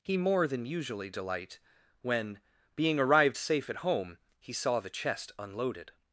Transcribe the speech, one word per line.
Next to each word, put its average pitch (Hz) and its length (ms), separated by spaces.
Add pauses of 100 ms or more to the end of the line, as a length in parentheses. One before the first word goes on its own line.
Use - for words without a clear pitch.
He 190 160
more 180 300
than 127 180
usually 120 440
delight, 92 500 (420)
when, 113 380 (360)
being 156 240
arrived 139 380
safe - 340
at 113 80
home, 101 400 (220)
he - 140
saw 120 260
the 95 100
chest - 480
unloaded. 101 540 (220)